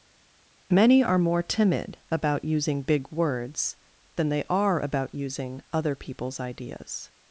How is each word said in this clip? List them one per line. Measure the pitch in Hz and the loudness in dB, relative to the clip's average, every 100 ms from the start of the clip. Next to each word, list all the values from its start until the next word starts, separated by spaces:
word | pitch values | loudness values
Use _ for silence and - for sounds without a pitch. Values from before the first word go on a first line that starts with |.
| _ _ _ _ _ _ _ | _ _ _ _ _ _ _
Many | 185 233 262 | 6 8 6
are | 254 180 | 6 2
more | 170 170 | 2 0
timid | 175 - 208 135 - - _ | -2 2 2 2 -2 -12 _
about | 160 151 147 156 | -2 0 0 0
using | 156 151 143 | 0 0 -2
big | 135 147 131 | 0 0 0
words | 156 160 127 120 151 - - _ _ _ - | -2 0 0 -4 -6 -8 -8 _ _ _ -2
than | 151 | 0
they | 147 - | 0 0
are | 185 208 175 | 0 2 0
about | 143 139 135 | 0 -2 -4
using | 147 139 131 127 131 - | -6 -6 -6 -8 -8 -4
other | 160 151 139 | -2 -2 -4
people's | - 127 127 135 | -8 -6 -6 -6
ideas. | 127 123 120 - - - - _ _ | -8 -8 -10 -10 -12 -12 -14 _ _